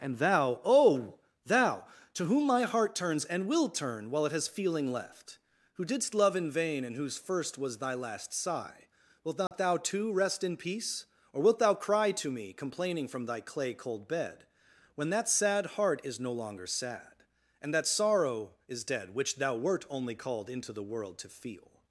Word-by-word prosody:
And 130 -3 -5
thou, 140 -7 +4
oh! 135 - +7 0.3
thou, - - +4 0.3
to 180 - -1
whom 280 - +3
my 245 -2 +5
heart 225 -2 +2
turns, 165 -5 0
and 175 +2 -2
will 305 +3 +3
turn 120 -10 -4
while 150 +3 +1
it 150 - 0
has 160 -1 0
feeling 165 -9 -1
left, 120 -1 -9 0.4
who 180 - -5
didst 255 -1 -1
love 200 -2 +6
in 175 -4 -1
vain, 155 -3 -1
and 120 -2 -8
whose 140 -2 -4
first 175 -7 -3
was 135 -4 -4
thy 130 +1 -3
last 125 -1 -7
sigh, - - -4 0.4
wilt 160 0 -5
not 185 -1 -3
thou 180 -2 +3
too 200 +6 -1
rest 195 -1 +1
in 175 -3 -2
peace 190 +8 -4 0.3
(or - - -2
wilt 225 0 +7
thou 210 -4 +6
cry 210 +1 +3
to 195 -8 -3
me 110 -7 -8
complaining 145 - -4
from 125 -2 -7
thy 120 -2 -4
clay 130 -3 -5
cold 110 -6 -8
bed) - - -5 0.5
when 150 +2 -2
that 225 +3 +1
sad 205 -2 +4
heart 205 -1 +2
is 130 -4 -7
no 125 -1 -4
longer 105 -6 -7
sad, 120 +6 -5 0.4
and 145 - -5
that 160 0 +2
sorrow 155 - +2
is 120 -3 -6
dead 110 -8 -4
which 140 - 0
thou 135 -2 0
wert 175 +10 -1
only 130 -5 -5
called 115 -2 -6
into 125 -2 -8
the 105 - -8
world 100 -3 -8
to - - -10
feel! - - -14
150 Hz, 195 wpm, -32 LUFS, 125-195 Hz, 0.5 s, oh